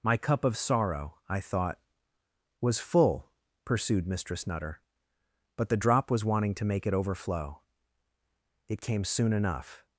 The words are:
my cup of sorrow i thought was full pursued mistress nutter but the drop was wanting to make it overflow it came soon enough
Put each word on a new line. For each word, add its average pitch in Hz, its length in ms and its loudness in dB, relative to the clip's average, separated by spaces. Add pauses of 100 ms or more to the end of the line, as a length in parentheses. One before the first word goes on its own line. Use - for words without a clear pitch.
my 113 140 2
cup - 260 0
of 123 140 2
sorrow 87 600 -2 (100)
i 98 100 -2
thought 90 400 -2 (800)
was 120 200 0
full 120 520 2 (340)
pursued 104 420 0
mistress 90 400 -6
nutter 80 340 -8 (760)
but 113 100 -2
the 120 80 2
drop 120 340 2
was 113 140 2
wanting 107 320 2
to 107 100 -4
make 101 220 0
it 98 60 0
overflow 90 680 -4 (1080)
it 110 100 -2
came 107 240 -2
soon 110 300 0
enough 95 520 -2 (140)